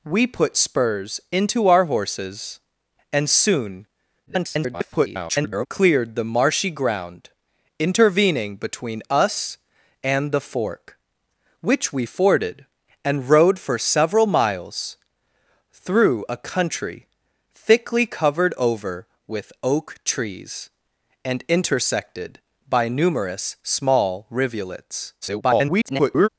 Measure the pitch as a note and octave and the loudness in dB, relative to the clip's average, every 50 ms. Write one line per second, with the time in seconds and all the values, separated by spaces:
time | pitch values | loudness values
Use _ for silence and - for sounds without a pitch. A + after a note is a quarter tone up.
0 | _ D3+ D#3+ G#3+ B3 B3 - - E3 - - - - - _ D3 B2 A#2 G#2 G2+ | _ 0 2 2 2 0 2 0 0 0 2 -2 -2 0 _ 0 2 2 0 -2
1 | F#2+ G#2+ - - _ _ - F#3 G3+ G#3 - B3 G#3+ F#3+ F3 F#3 F#3 D#3 C3+ A2 | -6 -8 -12 -14 _ _ -2 0 0 0 0 2 6 6 6 6 6 4 0 -2
2 | G2+ - - - G2 F#2+ G2 A2 - - - - _ _ _ _ _ _ _ _ | -2 -2 -6 -8 -8 -8 -10 -12 -14 -14 -16 -18 _ _ _ _ _ _ _ _
3 | _ _ - D3 D3 C#3+ - - - G#3+ F#3+ D3 A2+ G2+ F#2 F#2 G#2+ _ _ _ | _ _ -2 -2 0 2 2 2 2 2 2 0 0 -6 -10 -14 -18 _ _ _
4 | _ _ _ _ _ _ - F#3 F3 - - D3+ D#3 B2 B2 - - _ - E3 | _ _ _ _ _ _ -4 -4 -4 -2 -4 -4 -4 -4 -4 -6 -8 _ 0 -2
5 | C#3+ F#2+ G2 F#2+ F2 E2 - C#3+ D3+ G#3 G#2+ G2+ A#2 _ - - G3 F3+ D#3 C3 | -2 0 -2 -6 -6 -2 -2 -2 -2 -2 -2 -4 -4 _ -2 2 2 4 4 2
6 | A#2 A#2 A2 A#2 A2 A2+ A2+ A#2+ C3 D#3 D3+ - - F#3+ D#3 C#3 C3+ A#2+ G#2+ F#2+ | 0 -2 -4 -4 -4 -2 0 2 2 2 2 0 -4 -4 -4 -2 -2 0 0 -2
7 | F2 F2 F2 F2 _ - _ _ _ _ _ _ _ _ _ _ D#3 F3+ F3+ - | -6 -10 -14 -16 _ -20 _ _ _ _ _ _ _ _ _ _ -2 0 4 6
8 | A3+ G#3 F3 G3 G#3 F#3+ D#3+ B2 G#2+ G#2 G2+ G#2 - A2 - - C3 A#2 A2 A2 | 6 6 6 2 2 2 2 0 -4 -6 -8 -8 -8 -8 -8 -8 -8 -8 -8 -8
9 | - _ C#3 C#3+ F3+ G#3+ - - - - - _ _ _ _ _ _ _ _ _ | -6 _ 2 2 2 2 0 -6 -8 -10 -12 _ _ _ _ _ _ _ _ _
10 | - C3+ C3+ C#3 C#3+ D3 C#3 C#3+ - - - B2+ A2 F#2+ - - _ - - _ | -4 -2 -2 0 0 0 -2 -2 -4 -4 -6 -4 -4 -4 -6 -10 _ -20 -20 _
11 | _ _ _ _ _ _ _ _ _ _ _ _ - E3+ C4+ C#4 - - - C3+ | _ _ _ _ _ _ _ _ _ _ _ _ 0 0 0 0 0 -4 -2 -4
12 | A#2+ A2+ - - F#3 G3+ F3 B2 G2+ F2+ - - - _ _ _ _ _ _ _ | -4 -4 -2 2 4 4 4 4 2 -4 -6 -10 -20 _ _ _ _ _ _ _
13 | _ C#3+ C#3+ C#3+ B2+ B2+ D3+ D3+ E3 F#3 G3 F#3 - - B2 A2+ - - - D#3 | _ -2 -2 -2 2 4 6 6 8 6 4 0 -2 -4 -4 -2 -2 0 2 2
14 | D3+ E3 F#3+ A3 A3+ G#3+ F3 C#3 A#2+ G#2+ G2 F2+ F2 G2 - - - - - _ | 2 2 4 2 2 4 4 2 2 2 0 -4 -8 -10 -10 -10 -10 -12 -14 _
15 | _ _ _ _ _ _ _ _ _ _ _ _ _ _ _ _ _ - F#3 A3+ | _ _ _ _ _ _ _ _ _ _ _ _ _ _ _ _ _ 0 4 4
16 | A3+ E3+ B2+ G#2+ G2 - A#2+ - - - - F#3 F3 E3+ - - G#2+ F2+ F#2 G#2 | 4 4 2 0 -4 -6 -8 -8 -8 -6 -2 -2 -2 -2 -2 -6 -8 -8 -10 -12
17 | _ _ _ _ _ _ _ _ _ _ _ _ _ - A3 A#3 - - A#3 A#3+ | _ _ _ _ _ _ _ _ _ _ _ _ _ 4 4 4 4 -2 0 0
18 | A#3+ A3 - - D#3+ D3 C#3+ D#3+ F3+ F3+ - - B2+ A#2+ A#2 G#2+ G#2 F#2+ F2+ F2+ | 0 0 -2 0 0 2 2 2 0 0 0 0 0 0 0 -2 -6 -8 -8 -8
19 | G2 _ _ _ _ - G#2+ G#2 - - - _ - B2+ C3+ D#3 - - - - | -12 _ _ _ _ -8 -8 -8 -8 -10 -14 _ -2 0 0 0 -2 -8 -20 -8
20 | _ - - - A#2 G#2 F#2 F#2+ G2 G2 - - - - _ _ _ _ _ _ | _ -6 -4 -4 -6 -6 -8 -12 -14 -14 -14 -14 -14 -16 _ _ _ _ _ _
21 | _ _ _ _ _ C3 B2+ B2 - - E3 F3+ F3+ - D3 B2 - - B2+ G#2 | _ _ _ _ _ -6 -6 -4 0 0 0 0 2 0 0 0 0 -2 -2 -4
22 | - _ _ F2+ F2+ E2+ - - _ _ _ _ _ _ B2+ B2 A#2 A#2 B2 C3+ | -4 _ _ -10 -10 -10 -12 -20 _ _ _ _ _ _ 0 0 0 0 0 0
23 | D#3+ F3+ D#3+ A#2+ G2+ F#2 F#2 G2+ - - - _ _ - - - C#3 C3+ C3+ B2 | 0 0 0 0 -4 -4 -6 -8 -8 -10 -12 _ _ -6 -6 -2 2 2 4 4
24 | G#2 F#2+ F#2 G2 G#2 _ A#2 B2 C3+ B2 A2+ G#2+ F#2+ F#2 F2 - _ _ - - | 2 0 -2 -6 -10 _ -2 -2 -2 -2 -2 -6 -6 -6 -10 -12 _ _ -12 -12
25 | - - _ _ - - - - - B2+ A#2+ A2 C#3+ D3 E3 G#3 A#3 - - - | -12 -14 _ _ -8 -8 -8 0 2 2 2 4 2 0 0 0 0 -2 0 0
26 | D3 B2 - D3 F#3+ A3 _ | 0 2 4 2 2 4 _